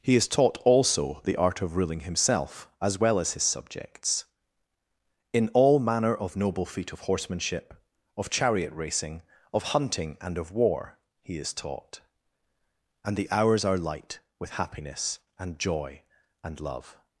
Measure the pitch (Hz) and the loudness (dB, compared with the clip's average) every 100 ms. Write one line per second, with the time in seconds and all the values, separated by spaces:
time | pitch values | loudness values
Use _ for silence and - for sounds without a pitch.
0 | - 127 - - 127 - 123 127 131 - | 6 4 4 4 4 4 6 6 6 0
1 | 69 76 - - 90 - 90 85 87 80 | -2 -2 -2 2 2 0 -2 0 0 -2
2 | 92 82 - 110 71 - - _ 101 95 | -4 0 2 2 -2 -10 -20 _ -2 2
3 | 113 101 85 - - 64 - - - - | 2 4 0 -2 -2 -2 -8 -14 -14 -8
4 | - - - _ _ _ _ _ _ _ | -4 -4 -6 _ _ _ _ _ _ _
5 | _ _ _ 120 110 123 135 143 117 113 | _ _ _ 0 4 6 6 6 4 2
6 | 113 117 95 98 101 90 87 - 90 - | 2 0 -4 0 0 0 -4 -4 -8 -8
7 | - 92 - 87 - 87 - - _ _ | -2 -2 -2 -6 -4 -6 -8 -20 _ _
8 | _ - 98 - 131 107 78 78 78 - | _ -8 -4 0 2 2 -2 -6 -4 -4
9 | 78 82 _ _ _ 104 - 147 139 - | -6 -12 _ _ _ -4 0 0 0 -4
10 | 78 - 92 87 82 104 117 73 64 - | -6 -8 -6 -6 -4 2 2 2 -6 -18
11 | _ _ - 82 71 - 73 67 _ - | _ _ -10 -6 -6 -8 -8 -10 _ -20
12 | _ _ _ _ _ _ _ _ _ _ | _ _ _ _ _ _ _ _ _ _
13 | 104 104 95 104 110 110 98 95 82 76 | -4 -2 0 2 4 4 2 0 -2 -6
14 | - - _ _ 87 - 87 - 73 - | -10 -18 _ _ -10 -6 -6 -6 -12 -8
15 | - - _ - 90 78 95 78 69 69 | -8 -8 _ -12 -12 -6 -4 -2 -6 -12
16 | _ _ _ _ 87 76 76 64 - - | _ _ _ _ -12 -8 -8 -8 -12 -20
17 | _ _ | _ _